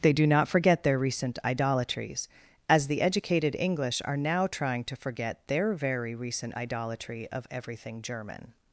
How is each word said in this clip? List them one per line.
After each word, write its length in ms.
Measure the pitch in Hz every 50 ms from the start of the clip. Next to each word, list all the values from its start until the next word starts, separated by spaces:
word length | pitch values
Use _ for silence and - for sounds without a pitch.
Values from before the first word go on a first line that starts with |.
They 120 | - 160 143
do 120 | 147 151
not 220 | 151 147 147 156
forget 360 | - - 180 165 185 175 - -
their 140 | 147 135
recent 400 | 131 135 135 123 - 135 127 120 - -
idolatries, 800 | 117 127 123 139 135 135 127 123 - - 117 113 - - - - _ _ - - _ _ _ _
as 200 | - 156 156 139
the 140 | 139 151 -
educated 540 | - 185 185 208 - - 180 165 151 147 135
English 440 | - - 185 180 147 135 123 123 - -
are 120 | - 139
now 300 | 143 143 151 170 185 190
trying 360 | 185 - - 151 131 123 120 117
to 100 | - 139
forget 520 | - - 135 120 113 117 113 - _ _
their 260 | - 139 156 196 220 208
very 420 | 156 143 135 131 123 117 117 117
recent 420 | 117 123 120 120 - - 120 -
idolatry 720 | 120 123 120 127 117 117 113 113 113 - - 120 113 110 -
of 160 | - 131 117 -
everything 500 | - 127 - - 117 110 - 117 110 113
German. 520 | 107 - 123 113 107 101 - - - 117 - _ _ _